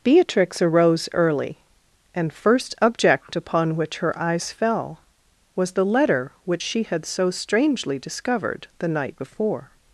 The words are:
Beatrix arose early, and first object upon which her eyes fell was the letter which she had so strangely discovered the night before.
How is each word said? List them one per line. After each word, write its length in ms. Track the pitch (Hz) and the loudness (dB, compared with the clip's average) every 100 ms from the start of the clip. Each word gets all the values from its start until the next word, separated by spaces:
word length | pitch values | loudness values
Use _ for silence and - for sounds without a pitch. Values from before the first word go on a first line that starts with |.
Beatrix 580 | 247 330 - 208 180 - | 6 6 6 2 0 2
arose 480 | 175 165 170 165 - | 2 4 4 2 -2
early, 460 | - 165 143 123 156 _ _ _ _ _ | 0 0 0 -4 -10 _ _ _ _ _
and 180 | 180 160 | -6 -6
first 420 | - 208 254 - - | 0 2 2 0 0
object 540 | 226 233 180 131 - | 0 4 2 2 0
upon 400 | 170 - 170 165 | -10 -2 -2 0
which 240 | 160 156 - | -2 -4 -2
her 180 | 165 - | -4 -2
eyes 340 | 170 170 - | -4 -4 -6
fell 500 | - 226 214 135 160 _ _ _ _ _ | -4 -2 -2 -6 -14 _ _ _ _ _
was 180 | - 185 | -4 -2
the 140 | 196 190 | 0 2
letter 460 | 240 285 135 131 _ - | 2 2 0 -2 _ -6
which 180 | 175 | -4
she 220 | - 226 | -2 -4
had 220 | 214 165 | -2 -4
so 260 | - - 185 | -6 -2 -2
strangely 680 | 180 - 208 302 247 - 139 | -2 -2 0 2 0 -4 -6
discovered 680 | 156 - - 240 131 - - _ | -8 -8 -4 -4 -4 -8 -14 _
the 100 | 170 | -4
night 300 | 156 127 - | -2 -6 -8
before. 540 | 131 - 214 131 131 _ _ | -14 -4 -4 -4 -10 _ _